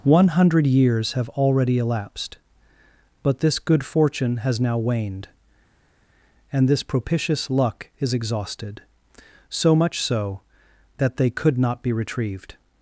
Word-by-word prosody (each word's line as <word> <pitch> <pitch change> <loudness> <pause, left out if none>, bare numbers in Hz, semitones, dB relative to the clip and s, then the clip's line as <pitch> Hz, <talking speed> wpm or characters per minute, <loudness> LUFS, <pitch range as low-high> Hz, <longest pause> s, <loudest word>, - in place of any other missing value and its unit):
One 165 +7 +7
hundred 165 -2 +4
years 125 -5 +3
have 125 -3 -3
already 135 -2 +2
elapsed, 115 -4 -4 0.8
but 135 -1 0
this 155 -2 +2
good 155 -5 +1
fortune 140 -6 0
has 120 0 -2
now 120 -2 0
waned, 110 -4 -3 1.2
and 135 -1 +2
this 145 - +2
propitious 150 +3 -2
luck 130 -4 -1
is 130 -2 -1
exhausted; 110 -2 -5 0.7
so 160 -1 +3
much 165 +1 +1
so 100 -6 -2 0.6
that 135 0 -1
they 130 -3 +3
could 150 +2 0
not 120 -1 0
be 125 - -1
retrieved! 110 -3 -5
125 Hz, 130 wpm, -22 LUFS, 115-145 Hz, 1.2 s, One